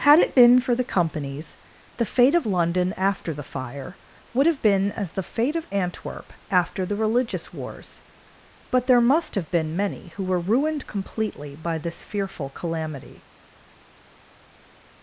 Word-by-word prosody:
Had 290 +1 +8
it - - +3
been 245 -1 +8
for 250 0 0
the 250 +1 +1
Companies, 155 - -3 0.4
the 235 - +1
fate 250 +5 +4
of 345 -8 +2
London 180 -1 +1
after 190 -3 -1
the 145 0 -7
fire 135 +5 -7 0.4
would 270 +4 +3
have 325 -4 +2
been 200 -1 +3
as 195 -6 -4
the 190 - -4
fate 255 +8 -1
of 330 - -3
Antwerp 180 -3 -4 0.2
after 180 +1 +1
the 205 - -2
Religious 225 +3 0
Wars. - - -9 0.7
But 255 -1 +2
there 250 -2 +6
must 285 +7 +3
have 180 -6 -2
been 160 -2 0
many 190 -3 -3
who 195 - -4
were 185 -1 +1
ruined 270 - 0
completely 195 -8 -5
by 165 0 -3
this 170 +2 -5
fearful 195 -9 -4
calamity. 160 -2 -6
195 Hz, 155 wpm, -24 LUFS, 165-245 Hz, 0.7 s, Had